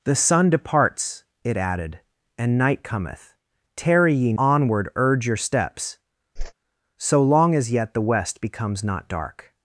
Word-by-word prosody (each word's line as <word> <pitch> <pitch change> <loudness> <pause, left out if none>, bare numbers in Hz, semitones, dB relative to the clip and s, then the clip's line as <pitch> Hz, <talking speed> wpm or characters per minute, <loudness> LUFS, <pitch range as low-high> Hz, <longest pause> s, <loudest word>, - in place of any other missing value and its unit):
"The 140 - +1
sun 170 +6 +5
departs," 160 -1 0 0.2
it 120 -3 -3
added, 90 -4 -5 0.4
"and 120 +1 0
night 130 +2 +1
cometh; 95 -9 -9 0.4
Tarry 170 -1 +4
ye 125 -3 +1
onward 135 -7 +2
urge 130 -1 +1
your 115 - 0
steps, - - -3 1.0
So 145 -2 +2
long 155 +4 +5
as 130 -6 -1
yet 115 -2 -2
the 115 - 0
west 110 -4 -1
becomes 105 -2 -6
not 95 -4 -5
dark." - - -10
120 Hz, 145 wpm, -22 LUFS, 105-140 Hz, 1.0 s, sun